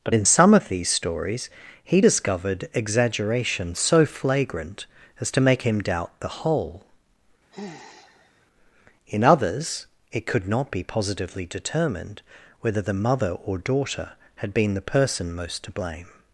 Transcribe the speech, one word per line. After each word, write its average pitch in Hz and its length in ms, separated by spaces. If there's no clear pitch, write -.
But 107 120
in 107 120
some 175 320
of 196 140
these 90 220
stories 85 580
he 180 180
discovered 98 760
exaggeration 110 1000
so 160 300
flagrant - 800
as 120 120
to 135 100
make 131 200
him 107 200
doubt 87 380
the - 220
whole; 98 440
in 107 180
others, 131 640
it - 140
could 92 200
not 117 240
be 90 140
positively 95 600
determined 104 760
whether 107 220
the 101 120
mother 107 360
or 95 280
daughter 127 540
had 104 160
been 104 220
the 98 80
person 123 520
most 87 300
to 101 80
blame. 85 360